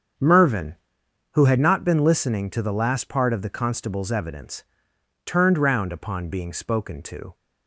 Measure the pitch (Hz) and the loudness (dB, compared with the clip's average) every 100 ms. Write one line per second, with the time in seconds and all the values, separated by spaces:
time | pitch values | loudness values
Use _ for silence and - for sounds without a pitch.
0 | _ _ 139 180 170 104 78 - _ _ | _ _ 4 6 6 2 -4 -12 _ _
1 | _ _ _ 151 135 127 156 185 175 160 | _ _ _ 4 4 6 4 2 2 2
2 | 151 160 - 107 98 117 104 101 117 131 | 2 2 0 -4 -4 -4 -4 -2 -2 -2
3 | - 139 127 113 98 - 120 117 107 98 | -4 -2 0 -2 -6 -4 -4 -4 -6 -6
4 | 95 113 80 71 69 - _ _ _ _ | -4 -4 -4 -10 -14 -16 _ _ _ _
5 | _ _ - 175 185 170 143 123 92 85 | _ _ -4 2 2 4 2 2 -2 -6
6 | - 92 87 92 87 - - 113 - 73 | -6 -6 -4 -6 -6 -10 -4 -4 -4 -12
7 | - 76 - - _ _ | -10 -12 -12 -18 _ _